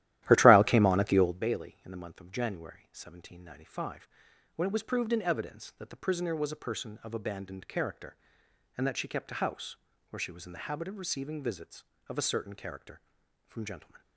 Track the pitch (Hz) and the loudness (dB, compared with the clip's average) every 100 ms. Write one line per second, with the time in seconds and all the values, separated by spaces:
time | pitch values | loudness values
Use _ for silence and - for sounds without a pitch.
0 | _ _ - 170 127 104 104 120 101 92 | _ _ 4 10 12 12 10 6 6 4
1 | 101 95 90 90 110 101 82 - - 92 | 4 4 4 0 -4 -4 -8 -16 -14 -12
2 | 87 - 87 113 120 90 82 - _ - | -12 -14 -10 -6 -4 -6 -12 -18 _ -18
3 | - 85 - 87 87 76 78 - 147 76 | -16 -16 -18 -18 -16 -18 -12 -8 -8 -10
4 | - _ - _ _ - 185 214 - 247 | -20 _ -20 _ _ -6 -2 -2 0 -2
5 | 226 226 175 131 101 110 - _ - - | 0 0 0 -2 -4 -12 -18 _ -16 -6
6 | - 175 175 160 147 147 - 110 113 104 | -4 -2 -2 -2 -4 -4 -6 -6 -8 -12
7 | 113 113 107 98 95 95 - 175 123 - | -8 -6 -4 -6 -8 -10 -6 -4 -4 -6
8 | 71 - _ _ _ _ _ - 131 131 | -16 -18 _ _ _ _ _ -4 -2 -2
9 | 147 139 - - 175 - - - _ _ | -6 -6 -6 -4 -4 -4 -14 -16 _ _
10 | _ 101 - 87 87 87 - 151 165 208 | _ -8 -8 -10 -14 -12 -8 -6 -6 -8
11 | 175 135 135 156 131 95 - - _ _ | -6 -6 -6 -4 -4 -6 -14 -18 _ _
12 | - 131 - 110 95 101 92 73 - 78 | -8 -6 -2 -4 -6 -10 -12 -12 -16 -20
13 | _ _ _ _ _ 117 104 85 - - | _ _ _ _ _ -10 -8 -10 -14 -20
14 | _ | _